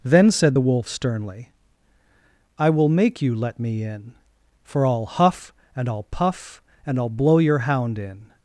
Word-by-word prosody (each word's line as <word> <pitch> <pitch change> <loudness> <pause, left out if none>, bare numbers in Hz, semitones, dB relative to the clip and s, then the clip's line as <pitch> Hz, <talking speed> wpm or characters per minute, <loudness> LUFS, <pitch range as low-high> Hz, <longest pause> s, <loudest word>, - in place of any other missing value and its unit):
Then 175 +11 +7
said 160 -9 +3
the 135 - +3
wolf 125 -4 0
sternly: 110 -2 -6 1.1
"I 155 +1 +3
will 155 -1 +3
make 185 +3 +2
you 130 -4 0
let 120 +1 -6
me 115 -2 -4
in; 110 +2 -11 0.5
for 140 -2 -1
I'll 115 -4 -1
huff, 180 - +1 0.2
and 125 -1 -4
I'll 105 -3 -6
puff, 180 - -5 0.2
and 135 -3 -3
I'll 120 -1 -2
blow 145 +8 +3
your 150 -3 +3
hound 125 -4 -2
in!" 100 +1 -12
125 Hz, 170 wpm, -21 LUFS, 115-155 Hz, 1.1 s, Then